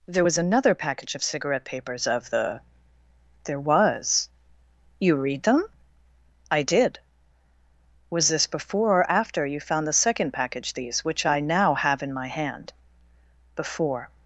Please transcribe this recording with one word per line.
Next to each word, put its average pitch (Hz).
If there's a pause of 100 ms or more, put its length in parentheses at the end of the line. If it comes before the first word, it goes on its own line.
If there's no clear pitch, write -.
"There 180
was 175
another 202
package 143
of -
cigarette 143
papers 127
of 120
the?" 113 (800)
"There 143
was." 151 (720)
"You 170
read 135
them?" 302 (840)
"I 151
did." 185 (1120)
"Was 170
this 156
before 202
or 180
after 180
you 143
found 156
the 156
second 220
package 123
these 123
which 160
I 147
now 165
have 139
in 139
my 131
hand?" 139 (800)
"Before." 139 (140)